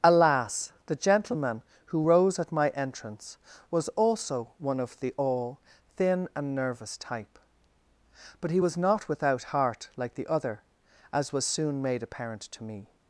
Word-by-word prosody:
Alas! 160 -10 +6
the 155 - -1
gentleman 150 - +2 0.2
who 160 -2 -1
rose 175 +3 +6
at 170 0 -4
my 150 -2 +3
entrance 130 -6 -7 0.3
was 165 -2 0
also 215 - +1
one 135 -3 -2
of 125 - -6
the 130 -1 -4
all, 130 -1 -1 0.4
thin 185 -1 +2
and 140 -1 -3
nervous 125 -5 -4
type. 115 -4 -9 1.0
But 175 - -3
he 185 - +4
was 180 -3 +3
not 195 +4 +2
without 145 -4 +1
heart, 135 -6 0
like 125 -1 -6
the - - -6
other, 130 -9 -2 0.5
as 145 0 0
was 135 -2 +1
soon 150 -3 0
made 125 -3 -1
apparent 115 -2 -9
to 115 - -12
me. 110 -1 -12
140 Hz, 155 wpm, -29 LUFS, 125-170 Hz, 1.0 s, Alas